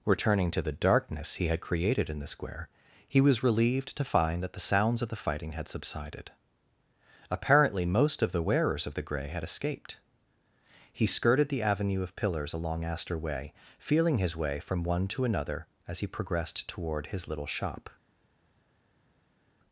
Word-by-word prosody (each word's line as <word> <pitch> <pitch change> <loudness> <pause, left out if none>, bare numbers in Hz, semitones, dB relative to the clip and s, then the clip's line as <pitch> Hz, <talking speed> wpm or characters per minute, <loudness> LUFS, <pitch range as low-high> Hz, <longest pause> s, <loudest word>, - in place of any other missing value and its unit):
Returning 100 -5 +3
to 85 +1 +1
the 75 - -2
darkness 70 - +2
he 90 - -1
had 80 0 0
created 90 +7 0
in 75 - -5
the 70 -1 -7
Square, - - -5 0.4
he 135 - +5
was 135 -4 +5
relieved 125 +3 +2
to 145 - -1
find 85 -8 +1
that 90 - -6
the - - -10
sounds 110 +5 +3
of 115 - -4
the 115 - -5
fighting 75 -4 -4
had 80 -2 -7
subsided. 75 -1 -5 1.0
Apparently 135 -10 +5
most 120 +12 +2
of 110 - +2
the 85 - 0
wearers - - +1
of - - -7
the - - -3
gray 70 -1 -5
had 80 0 -6
escaped. 80 - -3 0.9
He - - +1
skirted 135 +5 +4
the 135 -5 -1
avenue 100 -2 0
of 95 0 -7
pillars 80 -10 -2
along 80 0 -4
Astor 85 +1 -3
Way, 75 -3 -5 0.3
feeling 160 -2 +2
his 90 -4 0
way 75 -3 -2
from 90 -2 -3
one 90 +2 0
to 130 +4 -1
another 115 -4 -2 0.2
as - - -3
he - - -3
progressed 85 -2 -3
toward 80 -3 -5
his 95 -4 -4
little 75 -1 -5
shop. - - -5
90 Hz, 170 wpm, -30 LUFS, 80-115 Hz, 1.0 s, he